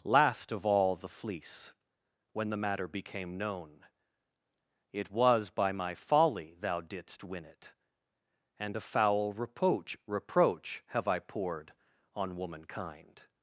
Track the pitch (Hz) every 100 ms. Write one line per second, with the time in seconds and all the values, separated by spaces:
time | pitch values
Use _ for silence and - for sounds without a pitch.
0 | - 131 147 117 - 107 104 101 95 90
1 | 90 - 113 87 - - - _ _ _
2 | _ _ _ 107 107 104 104 98 90 98
3 | - 101 90 92 107 95 78 73 - _
4 | _ _ _ _ _ _ _ _ _ 101
5 | 95 101 127 117 104 - 98 98 90 87
6 | - 151 160 101 80 85 98 87 82 95
7 | - - 92 90 78 - - _ _ _
8 | _ _ _ _ _ _ 104 110 - 123
9 | 107 104 104 101 117 - 185 120 - -
10 | - 104 - 175 151 82 - - _ 123
11 | 101 90 - 117 92 80 78 _ _ _
12 | _ 104 95 90 90 80 78 - 90 76
13 | 82 - _ _